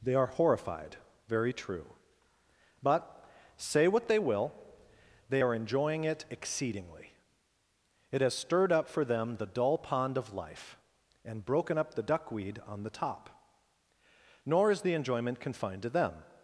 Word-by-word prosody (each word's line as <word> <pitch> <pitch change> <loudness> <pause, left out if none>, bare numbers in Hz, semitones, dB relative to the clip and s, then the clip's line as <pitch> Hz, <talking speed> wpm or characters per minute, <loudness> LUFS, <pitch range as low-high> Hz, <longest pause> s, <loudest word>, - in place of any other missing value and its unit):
They 130 +1 +1
are 130 -1 +5
horrified, 165 +6 +1 0.3
very 115 +2 +1
true; - - -8 1.0
but, - - +1 0.3
say 150 +2 +4
what 230 +5 +3
they 220 - +5
will, 155 - +1 0.8
they 135 -1 +3
are 125 -2 +4
enjoying 140 +8 0
it 155 0 -1
exceedingly. 100 - -6 1.0
It 135 - 0
has 130 -2 +4
stirred 170 +9 +3
up 160 -2 +4
for 155 - 0
them 120 -2 -1
the 110 0 -5
dull 125 +9 +2
pond 130 -4 -2
of 120 -6 -4
life, 90 -5 -11 0.5
and 110 -2 -10
broken 160 - +1
up 155 0 -1
the - - -2
duckweed 115 -10 -3
on 105 0 -10
the 110 - -6
top. - - -6 1.2
Nor 180 +9 +5
is 205 -1 +3
the 180 -3 +2
enjoyment 125 -5 -1
confined 115 -7 -6
to 120 - -3
them. - - 0
130 Hz, 150 wpm, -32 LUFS, 115-155 Hz, 1.2 s, are